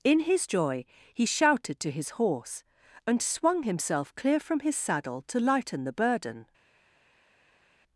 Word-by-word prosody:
In 300 +5 +6
his 360 +3 +2
joy 135 -9 -1 0.3
he 235 -1 +1
shouted 245 - +3
to 155 - -2
his 150 0 -7
horse, 230 - -1 0.5
and 235 +1 +3
swung 335 +4 +2
himself 160 -7 -2
clear 280 +3 +2
from 310 0 -2
his 300 0 -1
saddle 130 -3 -2
to 245 - -2
lighten 240 - 0
the 230 - +1
burden. 115 - -9
230 Hz, 145 wpm, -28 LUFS, -, 0.5 s, In